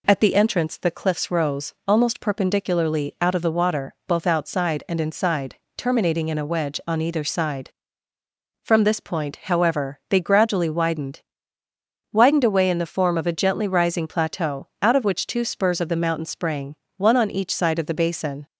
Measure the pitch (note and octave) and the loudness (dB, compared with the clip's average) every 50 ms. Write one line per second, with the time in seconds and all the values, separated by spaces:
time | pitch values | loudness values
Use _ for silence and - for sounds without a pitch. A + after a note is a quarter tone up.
0 | _ - G3 - A3 G3 - G3+ G#3+ A3 - F#3 D#3+ D#3+ - - - F3 - - | _ 2 2 4 4 2 4 2 0 2 0 -2 -2 -2 -6 -4 -4 -4 -4 0
1 | - G3 F3 - - - F3+ E3+ D#3+ D3 C#3 C#3 - - _ _ _ - G#3 A3+ | -2 -2 -2 -2 -4 -2 0 0 0 0 -2 -4 -8 -10 _ _ _ 2 2 2
2 | A#3+ A#3+ - - - G#3+ G3 - F#3+ F#3 G3 G3+ _ - F3+ E3+ E3 D#3+ D#3 D3+ | 2 0 -2 -4 -4 -4 -2 0 0 0 0 0 _ 0 0 0 0 0 0 -2
3 | C#3+ C#3+ _ _ F3 F3+ F3+ F3+ D#3+ E3 D#3+ F3 F3 F3+ D#3+ C#3+ C3+ C3+ _ _ | -2 -4 _ _ -2 0 0 0 -2 0 0 0 0 0 0 -2 -6 -8 _ _
4 | _ - F3 E3+ - F#3 E3 D#3 D3+ - - F#3+ F3+ E3+ D#3 D3 - - E3+ D#3+ | _ -2 -2 0 2 0 0 0 -2 -4 -4 -2 -2 -2 -2 -4 -4 -4 -2 -2
5 | D#3 D#3 - - - F3+ E3 C#3+ C3+ C3 - _ _ _ _ - - B3 B3+ A#3 | -2 -4 -4 -2 -2 0 0 -2 -4 -8 -12 _ _ _ _ -6 -2 0 0 2
6 | G3 E3+ D#3 E3 D#3+ D#3+ D#3 D3+ D3 D3 E3+ E3 D3+ C#3+ D3 - - - E3 D#3 | 2 2 0 0 -2 -2 -2 -2 -2 -2 -2 -2 -2 -4 -6 -8 -6 -4 -2 -2
7 | D#3+ E3 D#3 D#3+ D3 - - F3 E3 D3+ C#3+ C3+ - - _ _ _ _ _ _ | -2 -2 -2 -4 -4 -4 -4 -4 -4 -4 -4 -6 -10 -14 _ _ _ _ _ _
8 | _ _ _ _ _ _ _ _ _ _ _ _ _ - A3+ A3 G#3 G#3 A3 - | _ _ _ _ _ _ _ _ _ _ _ _ _ 2 4 4 4 2 0 -2
9 | _ - F3+ D#3+ D3+ C#3+ - - - - F3+ E3+ F3 E3+ D#3+ D3+ C#3 C3+ C3+ _ | _ -6 -4 -4 -4 -6 -8 -10 -4 -2 0 2 2 2 2 0 -4 -4 -6 _
10 | _ _ F#3 F#3 F3 - G3 G3+ A3+ A3 G#3+ F#3 F3 D#3+ D3+ E3 E3 E3 E3 D#3+ | _ _ 0 0 2 4 4 4 4 4 2 0 0 0 0 0 0 0 0 -2
11 | C#3 C3+ C#3+ - _ _ _ _ _ _ _ _ _ _ _ _ _ _ _ _ | -4 -6 -8 -12 _ _ _ _ _ _ _ _ _ _ _ _ _ _ _ _
12 | _ _ - G#3+ A#3 C#4 D4+ D4 B3+ A3 F#3+ F#3+ F#3 F#3 F3 E3+ E3+ - - - | _ _ 4 6 6 6 6 4 2 4 4 4 2 2 2 0 -2 -4 0 0
13 | F#3 F3+ E3+ E3+ D#3+ F3 E3 - - F#3+ D#3 - G#3 G3 F#3 F3+ F3 F3 - F3 | 0 2 2 0 0 -2 -2 0 0 0 0 0 -2 0 2 2 2 2 0 -2
14 | D#3+ - - F3 D#3+ D#3 - - F3+ D3+ C#3 C#3 - _ _ _ - G#3+ B3+ C#4 | -6 -2 -2 -2 -2 -2 -2 -4 -4 -4 -4 -6 -10 _ _ _ 0 2 2 4
15 | A3+ G#3 F#3 - - - - A#3+ A#3+ - - _ G3 F3+ F3+ - E3+ D#3+ E3+ E3 | 2 0 -2 -2 -6 -6 -4 -4 -4 -4 -4 _ 0 0 0 0 -2 -2 0 0
16 | E3+ E3 E3 - D#3+ - - _ - D#3+ D3+ C#3+ C#3 C#3 D3 _ _ _ _ - | 0 0 -2 -2 -6 -8 -6 _ -4 -4 -4 -4 -6 -10 -12 _ _ _ _ 0
17 | F#3+ G#3+ B3 B3+ A3 G3 - F#3+ F#3+ - - - F3+ E3 D#3+ E3+ D3+ - D#3 D3+ | 2 4 4 4 2 0 -2 -4 -4 -4 -2 0 0 0 0 0 -2 -4 0 0
18 | E3 E3+ E3+ - - D3 C#3 C#3 D3 _ _ | 0 -2 -2 -4 -6 -6 -6 -8 -12 _ _